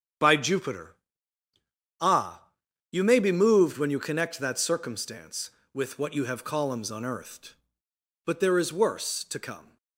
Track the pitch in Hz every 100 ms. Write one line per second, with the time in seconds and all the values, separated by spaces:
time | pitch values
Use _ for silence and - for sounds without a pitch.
0 | _ _ 151 151 131 185 143 95 80 _
1 | _ _ _ _ _ _ _ _ _ _
2 | 175 165 95 - _ _ _ _ _ 175
3 | 202 247 202 175 214 214 165 123 147 139
4 | - 156 165 - 135 123 - 165 135 110
5 | - 107 80 - - _ _ 135 131 -
6 | 147 147 127 123 - 151 143 123 110 110
7 | 123 120 - - - _ _ _ _ _
8 | _ _ - 165 190 180 156 160 208 92
9 | - - - - - 92 76 _ _